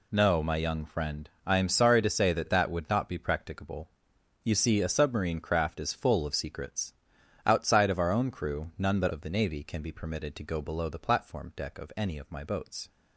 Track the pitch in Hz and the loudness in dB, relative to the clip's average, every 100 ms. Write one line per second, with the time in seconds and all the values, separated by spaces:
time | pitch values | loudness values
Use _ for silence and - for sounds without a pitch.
0 | _ 104 104 85 78 80 80 80 78 - | _ 4 4 4 2 0 0 -4 -4 -4
1 | 78 76 76 _ - 95 95 - 120 120 | -4 -4 -10 _ 0 2 2 4 6 6
2 | 104 - 95 82 76 92 - 85 78 104 | 4 2 2 2 2 2 2 -2 -2 -2
3 | - 87 - 80 - 78 78 76 73 _ | -2 -6 -2 -2 -4 -12 -10 -10 -10 _
4 | _ _ _ _ 117 104 120 104 90 - | _ _ _ _ 0 2 4 2 2 2
5 | 147 117 90 82 - 85 78 - 76 - | 2 2 0 -2 0 0 0 -4 -8 -2
6 | 131 101 73 - 80 - 69 - - _ | 2 2 0 -4 -6 -8 -8 -6 -8 _
7 | _ _ _ _ - 110 - 110 101 90 | _ _ _ _ 2 2 4 4 4 2
8 | 87 107 131 - 76 73 85 - 98 98 | 2 2 -2 -4 -4 -4 -8 -2 0 2
9 | 90 80 78 98 101 73 73 80 76 - | 0 -2 -4 0 0 -2 -6 -6 -6 -8
10 | 82 80 76 - 76 80 73 80 82 76 | -6 -6 -6 -8 -4 -4 -2 -4 -4 -4
11 | - 120 - 73 - - 71 - 73 - | 0 0 -2 -12 -10 -8 -8 -10 -12 -4
12 | 101 76 69 71 76 101 - - - _ | -4 -4 -8 -10 -6 -6 -6 -14 -14 _
13 | _ | _